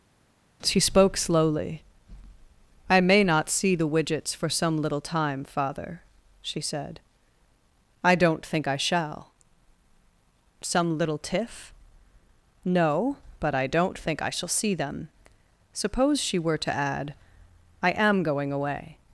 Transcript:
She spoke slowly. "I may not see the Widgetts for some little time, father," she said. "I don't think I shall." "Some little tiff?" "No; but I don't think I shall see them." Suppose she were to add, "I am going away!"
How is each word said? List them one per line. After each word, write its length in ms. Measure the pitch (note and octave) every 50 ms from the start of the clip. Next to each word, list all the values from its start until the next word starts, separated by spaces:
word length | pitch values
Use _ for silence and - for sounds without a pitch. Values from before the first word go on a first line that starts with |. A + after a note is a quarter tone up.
| _ _ _ _ _ _ _ _ _ _ _ _ -
She 160 | - - G3
spoke 380 | - - - G3 G3 F#3+ -
slowly. 680 | - - - E3+ D#3+ D#3+ D#3+ D3+ D3+ F2+ - D#3+ D#3 _ - _ _ _ - - - - - - - - - - _ _ _ _ _ _ -
"I 120 | F#3 F#3
may 220 | F#3 F3+ G3 G#3 G3+
not 260 | F3+ D#3+ D#3 D#3 -
see 260 | - - - F#3+ F#3
the 120 | D#3+ E3
Widgetts 480 | D3+ D3+ D#3+ D3+ - D#3+ C#3+ - - -
for 140 | - - D#3+
some 320 | - - F3 E3 D#3+ D#3
little 200 | D3 D3+ D3 D3
time, 420 | - - E3+ D#3+ D#3 D3 C#3 C3+ C#3
father," 600 | - - D3 C#3 C3+ D3 - - - E3+ E3+ - _ _ _ _ _ _ _
she 200 | - - - D#3+
said. 380 | D3 - - D3 C#3+ - E3 - _ _ _ _ _ _ _ _ _ _ _ _ _ _ _ _ _ _ _ _ -
"I 120 | F3 F3+
don't 300 | E3 F3+ E3 D#3+ - -
think 220 | - - D#3 C#3
I 100 | C#3 C3+
shall." 540 | D3 - - F3+ F3 D#3+ D3+ D3 - - - _ _ _ _ _ _ _ _ _ _ _ _ _ _ _ _ _ _ _ _ _ _ _ _ _ _
"Some 360 | - - - F3+ E3+ E3+ D#3+
little 200 | D3+ E3+ D#3 D3+
tiff?" 560 | D3+ - - - F3+ A3+ - - - - - - - - - - - _ _ _ - _ _ _ _ _ _ _ _ _
"No; 540 | F3+ F3+ F3+ E3 D#3 C#3+ E3 A3 C#4 C#4 - - - - -
but 140 | - D3+ C#3
I 140 | C3 C3
don't 300 | C3 D#3 E3 F3 F#3+ -
think 240 | - - F3 D#3 -
I 80 | - A2+
shall 200 | - - - F3
see 240 | - - - G#3+ F#3+
them." 360 | D#3 C#3+ C#3+ D3 - E3 D#3 _ _ - - _ _ _ _ _ _ _ _
Suppose 480 | _ - - G3+ - A#3+ C4 C#4+ D4+ C4
she 180 | - - -
were 200 | F3 D#3+ E3 D#3
to 160 | D3 - C#3+ -
add, 400 | C#3 C#3+ C#3 C#3 C#3+ C#3+ D3+ D3 - - - - - - - - - _ _ _ _
"I 100 | - F3+
am 320 | - - G#3+ G#3+ G3+ F#3+ E3
going 280 | D#3+ C#3+ C#3+ C#3+ C#3
away!" 480 | C#3 C#3 C#3+ C#3+ C#3 - - D#3+ D#3 _ _ _